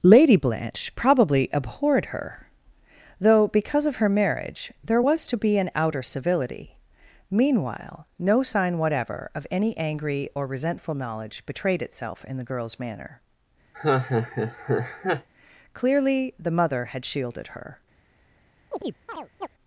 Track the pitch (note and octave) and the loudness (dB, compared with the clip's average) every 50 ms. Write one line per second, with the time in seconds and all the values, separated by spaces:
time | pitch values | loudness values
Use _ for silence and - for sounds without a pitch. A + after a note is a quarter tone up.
0 | - F3+ G3+ B3+ D#4+ C#4+ A3 D3+ - B2+ A2+ - A2 - - - - - - - | 10 12 10 10 10 8 6 6 6 0 -2 -2 -6 -8 -8 -8 -8 -8 -8 0
1 | - B3+ C#4+ C4 G#3 C#3+ C#3+ C3+ C#3 - - C#3+ C3+ - - - C#4+ D4 C#4+ A3 | 2 4 4 4 4 4 4 2 2 2 -2 -2 -2 -4 -6 -2 0 2 2 2
2 | - - - - - - - - - _ _ _ _ - _ _ _ _ _ - | 0 -2 -8 -8 -8 -10 -12 -16 -20 _ _ _ _ -20 _ _ _ _ _ -20
3 | - - - _ F#3 G#3+ A3 G#3+ G#3+ G#3 - G#3+ G3+ - - D4 D4 D4+ B3+ - | -20 -20 -12 _ 4 6 6 6 4 4 2 0 0 2 0 0 0 0 0 2
4 | A3+ G3+ G3 G#3 G#3 E3 B2 - G1+ - - - - - - _ - - A3+ A#3+ | 0 2 4 2 2 2 0 -2 -6 -10 -10 -12 -14 -14 -16 _ -4 0 2 2
5 | B3 C#4 D#4 D#4+ - - - G#3+ - G#3+ G#3 G3+ F#3 F3 - - D#3+ D#3+ D3 C#3 | 4 2 2 0 0 -4 -2 0 0 2 2 2 0 0 0 0 0 0 0 -2
6 | B2 - - C#3 C3 F3 F3+ D#3+ C3 - A#1+ G1+ - - - - _ _ _ _ | -6 -4 -6 -2 -2 0 0 0 -2 -4 -8 -12 -14 -18 -20 -20 _ _ _ _
7 | - - - - _ _ F#3+ G#3 B3+ D4 C#4 G3+ C3+ A#2+ - - - - - - | -20 -20 -20 -20 _ _ 0 2 2 4 2 2 0 -2 -6 -8 -12 -14 -16 -18
8 | D3+ _ _ - F3 F#3+ G#3 B3+ C4+ - - G#3 F#3 F3+ F3 E3 D#3+ D#3+ D3+ C3 | -20 _ _ -2 0 2 2 2 2 2 0 0 0 0 0 0 0 0 0 -2
9 | A#2 - - - - - - D3+ C#3 - - F#3 G#3 A3+ - - E3 D#3 D3+ D3 | -2 -4 -8 -10 -10 -10 -10 -10 -8 -4 -2 0 0 -2 -2 -4 -6 -4 -4 -4
10 | D3+ D3+ C#3+ C#3 C#3 - _ C#3+ C#3 C3 C3+ B2+ C#3 E3 F3 F#3 - - D3+ C#3 | -4 -4 -4 -4 -6 -6 _ -8 -6 -6 -6 -4 -4 -4 -4 -4 -6 -6 -6 -4
11 | C3 A#2+ A2 A2 A2 A2 - - _ - C3+ - - G3 F#3 E3 - - - - | -4 -6 -6 -8 -10 -10 -12 -14 _ -12 -12 -4 -2 -2 -2 -2 -4 -8 -8 -10
12 | A#2+ A2 F2 - - - C3 C3 B2 - C3 B2 A#2 A#2 - - B2+ A#2 G#2+ - | -10 -10 -10 -12 -10 -10 -8 -8 -6 -6 -6 -6 -6 -8 -8 -8 -8 -10 -8 -10
13 | - - C#3 _ _ _ _ _ _ _ _ _ _ _ _ - - D#3 C3+ C3 | -14 -16 -18 _ _ _ _ _ _ _ _ _ _ _ _ -4 0 0 0 0
14 | B2+ - C3 A2+ A#2 - - A#2 A2 A#2 - - - - B2 G2 A#2+ - - - | 0 0 -2 -2 -2 -2 -6 -6 -6 -6 -8 -12 -4 -2 -2 -2 -2 -6 -12 -8
15 | - F#3 E3+ - - _ _ _ _ - - - _ _ _ - - B3+ C#4 C#4+ | -4 -4 -4 -4 -6 _ _ _ _ -20 -20 -20 _ _ _ -2 0 2 2 2
16 | C4+ C4+ C4+ C4 C4 B3+ _ - D#3+ F3 D#3+ F3 E3+ D#3 C#3 B2 B2 A2+ - C3 | 2 2 0 0 -2 -4 _ -8 -4 -2 2 2 2 2 0 -4 -6 -6 -8 -8
17 | B2+ - - C#3+ B2+ A#2+ - - - - - - - - C3+ _ _ _ _ _ | -8 -6 -4 -4 -6 -6 -8 -10 -14 -12 -14 -16 -16 -16 -18 _ _ _ _ _
18 | _ _ _ _ _ _ _ _ _ _ _ _ _ _ - - G#4 C#4 - _ | _ _ _ _ _ _ _ _ _ _ _ _ _ _ -12 -8 -8 -8 -10 _
19 | _ - D#4+ D#4+ A#3 - _ _ D#4 F4 _ _ _ | _ -16 -14 -14 -14 -16 _ _ -14 -14 _ _ _